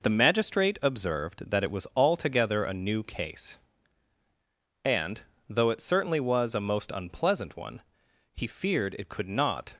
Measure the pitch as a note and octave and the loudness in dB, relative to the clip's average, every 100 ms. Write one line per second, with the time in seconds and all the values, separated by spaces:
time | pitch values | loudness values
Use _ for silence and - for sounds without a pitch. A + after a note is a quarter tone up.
0 | C#3 G#2+ B2+ G#3 - G3 F#3+ G3+ C#3 A#2+ | 2 6 6 4 0 2 0 2 0 0
1 | F#2+ D2+ D#2 - - G2+ F#2+ F#2+ - - | -2 -2 -4 -8 -2 0 0 -2 -2 4
2 | C#3+ E3+ D3 B2+ A2 G#2 F#2 F#2+ F#2+ A2 | 4 4 0 2 2 0 0 -2 -2 -2
3 | G#2+ - D#2+ - - - _ _ _ _ | -4 -6 -6 -8 -14 -16 _ _ _ _
4 | _ _ _ _ _ _ _ _ C#3 A2 | _ _ _ _ _ _ _ _ 0 0
5 | D#2+ G#2+ - _ - G#2+ A#2 A2+ - F#3 | -2 -8 -12 _ -4 2 2 2 2 0
6 | F#3 D#3+ B2 B2 A#2+ A2 G2+ G#2 - G2 | 2 -2 2 0 0 -2 0 -2 -2 -8
7 | F2+ - F3 F#3 F2+ - G#1+ - _ _ | -8 -2 0 0 -4 -8 -12 -12 _ _
8 | _ _ _ - A#2 - F#3+ E3 G2 - | _ _ _ -8 -6 -4 0 0 0 -4
9 | G2 - F#2 G#2 C#3 C#2+ - | -8 -6 -4 0 0 -2 -8